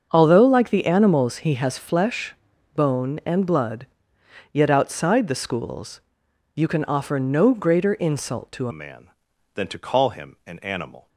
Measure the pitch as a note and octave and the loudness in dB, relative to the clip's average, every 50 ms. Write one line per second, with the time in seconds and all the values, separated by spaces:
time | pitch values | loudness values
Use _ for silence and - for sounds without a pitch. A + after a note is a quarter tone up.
0 | _ _ - E3 D#3+ D3+ F3 F#3+ A#3+ C4+ C4 B3 A#3 - - F#3+ - - E3+ G3 | _ _ 4 4 6 8 8 8 8 6 6 2 2 2 0 0 0 2 2 4
1 | A3 G3+ E3+ C#3+ B2+ A#2+ - - - D#3+ C#3+ A#2 C3+ C3 - - - - - E3+ | 4 4 4 4 0 -2 -4 -4 -2 -2 -2 0 -2 -4 -4 -6 -8 -4 -2 0
2 | F#3+ A#3+ - - - - - _ _ _ _ _ _ _ _ - D3+ C#3 C3 B2+ | 0 -2 -4 -8 -12 -12 -16 _ _ _ _ _ _ _ _ 0 0 0 0 -2
3 | B2+ C3 D3 - _ - E3+ F#3 G3 E3+ F3 D3 A#2+ A2 A2+ B2 C3 _ _ _ | -2 -4 -6 -6 _ -2 -2 0 0 0 0 0 -2 -4 -8 -12 -14 _ _ _
4 | _ _ _ _ _ _ - - - _ _ C#3+ D3+ C#3+ C#3+ C3+ - - - - | _ _ _ _ _ _ -20 -20 -20 _ _ 0 2 4 4 2 2 0 -4 -4
5 | - E3 G#3 C4 A#3 D#3 B2+ - - - C3 A2+ - - C2 D#2 G#2 - - - | 0 2 2 2 0 0 -4 -6 -4 -6 -6 -6 -6 -8 -10 -12 -12 -14 -18 -20
6 | _ _ _ _ _ _ _ _ _ _ _ D3+ D#3 D#3 - D#3 D3+ - D3 C#3+ | _ _ _ _ _ _ _ _ _ _ _ -4 -4 -2 -2 -4 -2 -2 -4 -4
7 | C3 - D3+ C3+ C3 C3 C#3 D3 G3 B3 C4 G#3 - E3+ E3+ F3 F#3 G3+ G3+ - | -4 -4 -4 -2 -2 0 2 2 4 2 2 2 0 2 2 2 2 -2 -2 -2
8 | F3 D#3+ D3 C3+ - - B2+ A2 - _ - - B2+ A#2+ D#2+ D2+ D2+ C#2+ C2 A#1+ | -2 -2 -2 -4 -6 -8 -8 -8 -10 _ -10 -8 -8 -8 -8 -10 -14 -16 -16 -20
9 | B1+ _ _ _ _ _ _ _ _ _ _ G#2 G2 - - - - - - B2+ | -20 _ _ _ _ _ _ _ _ _ _ -8 -8 -6 -8 -14 -8 0 2 2
10 | C3+ B2 - D2+ D2 C#2+ - _ _ - F2 E2+ - G2 G2 F2+ D2+ B1+ A1+ B1+ | 2 2 -2 -6 -16 -18 -20 _ _ -18 -16 -12 -8 -8 -6 -6 -8 -10 -14 -20
11 | _ _ _ | _ _ _